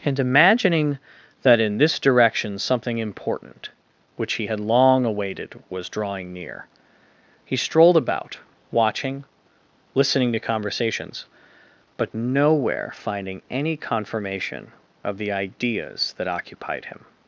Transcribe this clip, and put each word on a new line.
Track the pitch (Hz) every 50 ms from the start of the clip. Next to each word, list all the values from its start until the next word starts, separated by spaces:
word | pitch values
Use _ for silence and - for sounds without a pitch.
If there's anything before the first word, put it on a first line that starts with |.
| -
And | 151 135 135
imagining | 131 127 127 143 165 185 220 247 - 180 170 160 151 147 139 - _ - - - - _ _ _ _
that | 131 120 113
in | 113 107 104
this | 110 143 160 - -
direction | - 139 127 123 117 117 - - - 107 98 98
something | - - 131 120 - 123 117
important | 117 110 107 98 - - 117 104 - - - - - - - _ _ _ _ _ _ _ _ _
which | - 113 - -
he | - 107
had | 104 110 104
long | 104 107 113 123 131 131 131 131 127
awaited | 117 104 101 101 98 92 80 90 - - - _ _
was | 92 92 90 -
drawing | - 107 104 101 101 95 90 90
near, | 90 90 85 67 - - - _ _ _ _ _ _ _ _ _ _ _ _ _ _ _ _
he | - 135
strolled | 123 - - - 160 165 175 175
about | 160 123 110 - - - - - - - _ _ _ _ _
watching | - 117 113 110 - - - 131 135 139 135 _ _ _ _ _ _ _ _ _ _ _ _ _ _
listening | 131 139 - - 139 127 120
to | 117 110
conversations, | - - 113 110 104 104 - - 120 113 107 - 85 85 - - - _ _ _ _ _ _ _ _ _ _ _ _ _ _
but | - 117 - -
nowhere | 113 117 123 131 139 147 151 160 151 127 101 67 57 50 - -
finding | - - 110 104 101 98 95 95 92 _ _
any | - 135 147 160 160
confirmation | 151 - - 120 110 104 - - 110 104 98 98 95 - - - 64 - 113 - _ _ _ _ _ -
of | 104 101 98
the | 107 101
ideas | 101 98 98 95 113 _ 123 123 113 95 78 65 50 - - - - -
that | 92 90
occupied | 87 87 - - - _ - - 78 62 -
him. | - - - - _ _ _ _